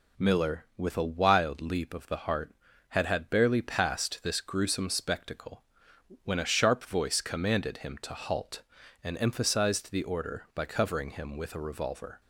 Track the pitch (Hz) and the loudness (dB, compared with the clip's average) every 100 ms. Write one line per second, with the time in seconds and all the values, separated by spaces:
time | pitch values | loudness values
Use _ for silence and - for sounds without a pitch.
0 | _ - 98 92 80 82 _ - 90 - | _ 0 4 4 2 -2 _ -4 -2 -2
1 | 82 82 95 98 80 73 80 90 80 82 | -4 4 8 8 6 -4 -4 -4 -4 -10
2 | - 78 - 78 76 _ - _ _ 95 | -6 -6 -2 -2 -4 _ -20 _ _ 0
3 | 85 90 82 101 120 120 - - 85 69 | 2 -2 0 4 4 4 0 0 0 0
4 | - - 87 - - 95 98 - 92 - | -4 -4 -4 -4 -2 0 0 0 0 -2
5 | - 85 - - - - _ _ - - | -2 -4 -4 -14 -12 -16 _ _ -20 -20
6 | _ - - 87 80 - 110 120 - 92 | _ -10 -2 0 2 4 4 4 0 -2
7 | 69 - - 82 95 110 69 - 69 71 | 0 -2 -2 -2 2 0 0 -6 -10 -10
8 | - - - 76 - - _ - - _ | -12 -12 -4 -4 -4 -14 _ -20 -20 _
9 | 87 85 117 - 113 113 104 98 - 98 | -8 0 0 0 0 2 2 0 -2 -4
10 | - 87 80 - - - 78 - 104 80 | -2 -4 -4 -8 -10 -8 -4 0 0 0
11 | 71 - 73 71 80 80 76 71 67 73 | -4 -8 -8 -8 -6 -6 -8 -4 -6 -6
12 | - - | -12 -14